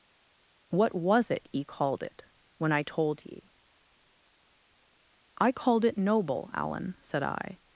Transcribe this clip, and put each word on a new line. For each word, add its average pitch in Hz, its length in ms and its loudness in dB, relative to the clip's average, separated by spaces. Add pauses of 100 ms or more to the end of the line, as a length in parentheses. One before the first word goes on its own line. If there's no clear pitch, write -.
(720)
What 196 220 2
was 196 360 2
it - 220 -4
ye 139 140 -4
called - 360 -2
it, - 220 -12 (320)
when 160 160 0
I 147 100 2
told 151 440 -2
ye?" - 240 -16 (1900)
"I 226 160 4
called 226 320 2
it 233 140 2
noble, 190 560 0
Alan," - 480 -6
said - 200 -4
I. - 360 -6 (180)